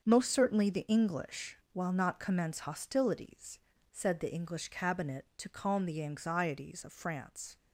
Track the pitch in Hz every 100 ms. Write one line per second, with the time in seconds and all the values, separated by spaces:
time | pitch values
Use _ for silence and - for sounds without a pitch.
0 | - 240 - - 254 214 202 185 - 220
1 | 214 156 - - - - _ 180 180 185
2 | 180 - - 180 165 - - 151 - 269
3 | 254 165 - - - - _ _ _ -
4 | 202 165 - 170 170 170 - - 180 180
5 | 151 135 - - - - 196 202 180 156
6 | 147 147 165 170 175 135 143 175 147 -
7 | 175 147 - - - - _